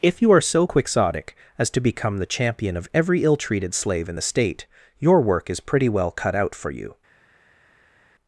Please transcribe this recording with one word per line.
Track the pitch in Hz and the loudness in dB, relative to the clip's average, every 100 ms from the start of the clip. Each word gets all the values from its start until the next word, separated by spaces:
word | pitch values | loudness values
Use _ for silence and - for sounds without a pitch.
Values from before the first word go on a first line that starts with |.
If | 170 - | 0 2
you | 226 | 6
are | 180 | 6
so | - 165 | 4 0
quixotic | 175 147 - 120 92 80 - _ - - | 2 0 0 0 0 -2 -10 _ -20 -6
as | 120 | -2
to | 131 | 0
become | 123 - 110 98 | -2 -2 -4 -4
the | 90 | -6
champion | - 120 117 101 87 | -2 -4 -2 -4 -4
of | 90 | -2
every | 160 165 180 | 0 2 2
ill | 151 147 | 2 2
treated | - 104 92 | 0 -4 -2
slave | - 107 87 82 | -4 -2 -2 -4
in | |
the | 85 | -6
State, | - - 107 - - _ _ _ | -4 0 0 -2 -16 _ _ _
your | 147 185 | 4 4
work | 113 87 - | 4 0 -2
is | 90 | -10
pretty | - 139 127 | -2 0 2
well | 101 90 | 0 -2
cut | - 101 | -2 -4
out | 98 95 | -2 -4
for | - 76 | -4 -10
you." | 64 52 - _ _ _ _ _ _ _ _ _ _ _ _ | -8 -12 -16 _ _ _ _ _ _ _ _ _ _ _ _